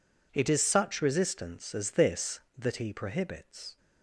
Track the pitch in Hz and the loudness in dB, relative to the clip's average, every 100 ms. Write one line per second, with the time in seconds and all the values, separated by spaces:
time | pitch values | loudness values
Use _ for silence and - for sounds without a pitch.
0 | _ _ _ 143 135 151 - 196 208 - | _ _ _ -2 2 4 4 4 2 0
1 | 147 147 185 - 87 85 - 110 101 - | 2 2 0 -4 -10 -10 -8 -6 0 4
2 | 131 85 - - _ - 117 - 113 - | 4 4 -6 -8 _ -4 -4 -2 -6 -4
3 | 101 135 185 80 - - - - _ _ | -4 -2 -4 -6 -14 -14 -14 -16 _ _